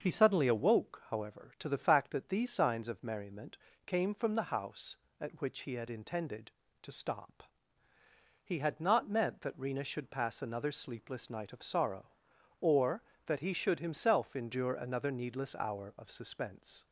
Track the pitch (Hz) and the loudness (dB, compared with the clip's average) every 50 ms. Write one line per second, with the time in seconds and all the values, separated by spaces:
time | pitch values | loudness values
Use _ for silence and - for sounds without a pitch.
0 | - 190 - - 214 214 190 175 139 127 117 104 123 190 240 196 - - - - | 2 0 6 8 8 8 8 6 6 6 4 6 6 6 6 6 4 0 -14 -20
1 | - - 120 107 104 107 - - - - - _ - 151 139 139 - - 156 143 | -6 -4 -4 -2 -2 -4 -8 -14 -18 -18 -16 _ -4 -4 -4 0 6 6 6 6
2 | - - - 135 - _ 185 214 240 240 - - 165 127 117 113 110 113 110 - | 6 2 -4 -4 -2 _ -2 -2 -2 -2 2 2 2 4 2 0 -2 -6 -6 -6
3 | - 113 110 104 101 101 101 101 120 - - _ _ - _ _ _ - 190 180 | -4 -4 -4 -4 -6 -8 -10 -12 -12 -12 -14 _ _ -20 _ _ _ -2 0 0
4 | 180 202 208 - - 220 214 226 190 - 127 107 98 104 - - - - - _ | 2 0 0 0 0 0 0 0 -2 0 -2 -2 -2 -4 -8 -10 -12 -12 -12 _
5 | _ _ _ _ 151 147 - 139 147 131 - - - 143 127 120 117 113 120 110 | _ _ _ _ -8 -8 -6 -4 -6 -4 -4 -6 -8 -6 -6 -6 -6 -6 -8 -10
6 | 110 - 175 175 170 139 107 110 110 - _ _ _ _ _ _ - - - - | -8 -4 -4 -4 -2 -4 -6 -8 -10 -16 _ _ _ _ _ _ -12 -10 -8 -4
7 | - - 123 104 - - _ _ - _ _ _ _ _ _ _ _ _ _ _ | -4 -4 -4 -4 -8 -18 _ _ -20 _ _ _ _ _ _ _ _ _ _ _
8 | _ _ _ _ _ _ _ _ _ _ 185 143 139 151 - - 160 180 214 247 | _ _ _ _ _ _ _ _ _ _ -4 0 0 0 0 0 2 4 4 4
9 | 285 226 202 226 190 127 - - - 143 - 151 131 139 135 135 143 - - 156 | 2 0 0 0 0 0 -2 -4 -8 -8 -6 -4 -4 -2 -2 -2 -4 -4 -6 -6
10 | 131 - - 135 120 113 - - 135 117 113 120 120 147 139 - - - 120 110 | -8 -6 -4 -2 -2 -2 -2 -4 -6 -4 -4 -2 -2 -4 -4 -4 -6 -6 -8 -10
11 | _ - 131 120 - - 123 110 107 101 - - - - - 175 147 113 95 95 | _ -8 -8 -8 -8 -8 -8 -8 -8 -8 -10 -10 -8 -2 0 0 0 0 -2 -8
12 | - - _ _ _ _ _ _ _ _ _ _ - 170 151 139 127 127 170 240 | -12 -18 _ _ _ _ _ _ _ _ _ _ 4 6 6 6 6 4 0 -2
13 | _ _ _ _ _ - 151 - 151 190 180 - - 214 175 127 156 170 165 - | _ _ _ _ _ -4 -4 -2 -2 -4 -4 0 0 0 0 0 -2 -6 -6 0
14 | - 226 214 139 120 - - 139 117 117 110 127 127 127 131 - 123 123 127 123 | 4 4 4 4 2 -2 -6 -6 -6 -2 -2 0 0 0 -2 -2 -4 -4 -4 -2
15 | 117 143 135 120 123 123 113 127 135 - - - - 110 104 101 98 101 - - | -2 -2 -2 -2 -4 -4 -4 -4 -6 -6 -4 -4 -4 -4 -2 -6 -8 -10 -12 -14
16 | 113 - - - 113 - - - 127 104 90 - - - - - - _ | -12 -12 -10 -10 -8 -10 -4 -4 -4 -6 -6 -12 -16 -14 -14 -14 -14 _